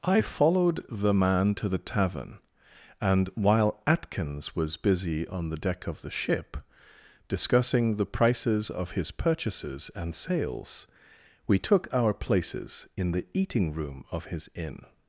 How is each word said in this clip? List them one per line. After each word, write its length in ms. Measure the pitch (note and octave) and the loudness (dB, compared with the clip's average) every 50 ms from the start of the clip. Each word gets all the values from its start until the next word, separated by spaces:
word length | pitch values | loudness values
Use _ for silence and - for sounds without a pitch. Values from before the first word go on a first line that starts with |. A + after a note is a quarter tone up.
| - | 2
I 180 | F3+ F#3+ A3 | 4 2 2
followed 600 | G#3+ - - - C#3+ D#3+ F3+ F#3 F3+ F3 E3 D#3+ - | 2 0 0 4 4 4 6 4 2 2 2 0 -8
the 240 | - A#2 G2+ G2+ G#2 | -8 -4 0 2 4
man 420 | G2+ G2 F#2 F#2 F#2+ F#2 F#2+ G#2 G2+ | 4 6 4 4 4 4 4 2 2
to 120 | - - | 0 -2
the 100 | G2 F#2 | -2 -2
tavern, 600 | F2+ - - - G#2 G2 F2+ F2+ D2 A#1 G1+ - - _ _ _ _ _ _ - - - - - _ | -2 -4 -2 0 0 0 0 0 -6 -10 -10 -14 -18 _ _ _ _ _ _ -20 -20 -20 -20 -10 _
and 260 | - G2 F#2+ F#2+ F#2+ F#2+ - | 2 4 4 4 4 2 0
while 460 | - G2 G2+ G#2+ A2+ G#2+ G#2+ - _ _ | 2 4 4 6 6 4 2 0 _ _
Atkins 680 | - E3 - - _ - G#2 E2 C#2+ D2 D2 - - - | 0 0 0 -2 _ -6 -4 -4 -4 -4 -8 -8 -6 -4
was 220 | E2+ D#2+ D#2 D2+ | -2 -2 -2 -4
busy 500 | - - G#2 F#2+ F2+ F#2 F2 D#2 D#2 E2 | 0 2 2 2 4 2 -2 -2 -2 -2
on 220 | - F#2+ F#2 E2+ D#2+ | -4 -4 -6 -4 -4
the 80 | D#2+ | -4
deck 300 | D#2 - F#2+ F2 - - | -2 -2 -4 -4 -2 -6
of 120 | E2+ D#2+ - | -8 -8 -8
the 100 | - - | -10 -10
ship, 460 | - - - - E3+ - - _ - - - _ _ _ - - - - - - _ _ _ | -8 -6 -2 -2 -2 -2 -2 _ -12 -12 -12 _ _ _ -20 -20 -20 -20 -20 -20 _ _ _
discussing 680 | _ F#2+ F#2 - - B2 B2 B2 - - B2 A#2 A2+ G#2+ | _ -2 -2 0 2 2 2 2 2 2 2 2 2 2
the 100 | G#2 G2+ | 0 -2
prices 640 | - - - A#2 A#2 A#2+ - - A#2+ A2 G#2+ G#2+ - | -2 2 2 4 4 4 2 0 0 0 0 0 -4
of 220 | - - F2+ - | -4 -6 -6 -4
his 200 | - G2 D#2+ - | -2 -4 -4 -4
purchases 760 | - - - E3 D#3+ - - A2 - - - D2 C2+ C#2+ - - - | -6 -2 0 0 0 0 -4 -6 -6 -6 -8 -8 -8 -8 -10 -10 -8
and 220 | G2+ E2+ E2 E2 | -6 -6 -4 -4
sales, 720 | - - - F3+ E3 G#2 C#2 B1 A1 G1+ - - - - _ _ _ _ - - _ _ _ _ _ _ | -6 -4 -4 -2 -2 -2 -4 -4 -6 -8 -8 -10 -10 -12 _ _ _ _ -20 -20 _ _ _ _ _ _
we 120 | - G2+ | 2 2
took 340 | F#2+ - - G#3 F3+ - - | 2 4 4 2 2 2 0
our 220 | - B2+ A#2+ G#2+ G#2 | 0 2 2 2 0
places 760 | - - - A2+ F#2 F2 - - - G1+ - - - - - _ | -2 0 2 2 2 2 0 -6 -8 -8 -8 -10 -10 -10 -10 _
in 160 | - F#2 F2 | -2 -2 0
the 140 | E2+ F2+ - _ - | 0 -2 -4 _ -2
eating 400 | F#2+ F#2+ - - A#2 F2+ D#2 D2+ | -2 -2 0 0 0 0 0 0
room 320 | D#2 D2+ C#2+ C2+ C2+ - _ | -4 -6 -6 -8 -12 -10 _
of 160 | - E2+ - | -8 -8 -6
his 220 | - - D#2+ - - _ | -6 -8 -8 -8 -8 _
inn. 300 | F2 E2 D2+ - G1+ G1+ - _ _ _ | -8 -8 -8 -10 -12 -16 -20 _ _ _